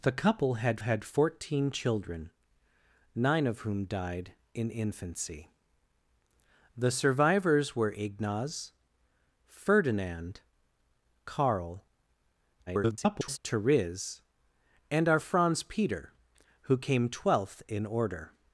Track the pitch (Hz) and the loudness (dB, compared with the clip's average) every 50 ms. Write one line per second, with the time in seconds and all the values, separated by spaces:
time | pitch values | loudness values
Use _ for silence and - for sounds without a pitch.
0 | - 135 127 - - 202 226 - 143 131 120 110 120 123 113 113 107 120 113 107 | 2 0 0 4 2 2 2 4 0 0 0 2 0 0 0 0 0 -2 -2 -2
1 | - - - 143 151 165 156 _ - - 151 139 139 139 - - - 127 113 104 | -2 -2 2 2 2 2 0 _ -8 -4 0 0 0 0 -2 -2 0 0 0 0
2 | 92 - 85 82 80 82 _ _ _ _ _ _ _ _ _ _ _ _ _ _ | -2 -6 -8 -10 -10 -12 _ _ _ _ _ _ _ _ _ _ _ _ _ _
3 | _ _ _ 113 120 139 156 165 147 123 107 - - 110 104 101 98 92 104 95 | _ _ _ 0 2 2 4 2 2 0 -2 -2 -4 -4 -2 -2 -2 -4 -4 -4
4 | 90 90 87 90 90 - - _ _ _ _ 120 113 113 - 117 110 107 98 - | -4 -4 -6 -6 -8 -10 -18 _ _ _ _ -4 -4 -4 -2 -2 -4 -4 -4 -6
5 | - 87 82 - - - 82 76 82 _ _ _ _ _ _ _ _ _ _ _ | -10 -10 -8 -8 -8 -10 -10 -14 -16 _ _ _ _ _ _ _ _ _ _ _
6 | _ _ _ _ _ _ _ _ _ _ _ _ _ _ _ 117 120 127 123 - | _ _ _ _ _ _ _ _ _ _ _ _ _ _ _ 0 0 0 0 2
7 | - 143 131 135 147 156 185 202 185 175 151 147 143 - - 123 110 104 101 101 | 2 2 4 4 4 4 4 4 4 4 4 4 2 0 -2 0 0 0 0 -4
8 | 104 104 101 101 107 104 104 104 123 151 170 - - - _ _ _ _ _ _ | -6 -6 -4 -4 -4 -2 -2 -2 -4 -6 -8 -12 -14 -14 _ _ _ _ _ _
9 | _ _ _ _ _ _ _ _ _ _ - - - - 202 214 180 135 107 98 | _ _ _ _ _ _ _ _ _ _ -20 -6 0 4 4 4 4 4 0 0
10 | 92 90 85 82 85 87 101 - _ _ _ _ _ _ _ _ _ _ _ _ | -2 -4 -6 -8 -10 -12 -12 -14 _ _ _ _ _ _ _ _ _ _ _ _
11 | _ _ _ _ _ - - - 143 127 110 92 85 85 87 98 _ _ _ _ | _ _ _ _ _ -10 -2 0 2 2 2 0 -4 -8 -12 -14 _ _ _ _
12 | _ _ _ _ _ _ _ _ _ _ _ _ _ 92 92 101 101 113 107 - | _ _ _ _ _ _ _ _ _ _ _ _ _ -2 -2 2 2 2 0 2
13 | - 214 208 - - - - - - - - 110 101 127 151 131 92 85 87 95 | 0 0 0 0 -4 -4 -4 -8 -6 -2 -2 0 4 4 4 4 4 0 -4 -8
14 | - - - - _ _ _ _ _ _ _ _ _ _ _ _ _ _ 147 156 | -10 -10 -12 -14 _ _ _ _ _ _ _ _ _ _ _ _ _ _ 0 2
15 | 165 165 160 156 - - - 180 175 170 165 - - _ - - 214 147 101 85 | 4 4 4 2 2 0 2 2 4 4 2 -2 -4 _ -2 -2 0 0 -2 -6
16 | - - _ _ _ _ _ _ _ _ _ _ _ - 131 127 127 - 135 123 | -8 -16 _ _ _ _ _ _ _ _ _ _ _ 0 0 2 2 0 2 2
17 | 120 120 - - - 202 170 110 98 - - - - - 110 104 107 101 110 117 | 2 0 -2 -2 0 2 2 2 0 -4 -10 -20 -10 -6 -4 -4 -4 -2 0 0
18 | 117 101 90 85 - - _ _ _ _ | 0 0 -2 -6 -10 -14 _ _ _ _